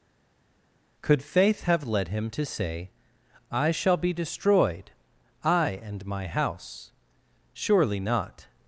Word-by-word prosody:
Could 150 -3 +3
faith 190 +8 +3
have 170 -6 +1
led 100 -5 -1
him 110 +3 -3
to 150 +7 -3
say, 90 - -5 0.6
"I 145 +7 +2
shall 180 +2 +2
be 180 0 0
destroyed, 170 - +1 0.5
I 95 - +2
and 100 -2 -9
my 100 -1 -5
house?" 80 - -4 0.6
Surely 160 - +2
not. 105 0 -3
120 Hz, 120 wpm, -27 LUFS, -, 0.6 s, Could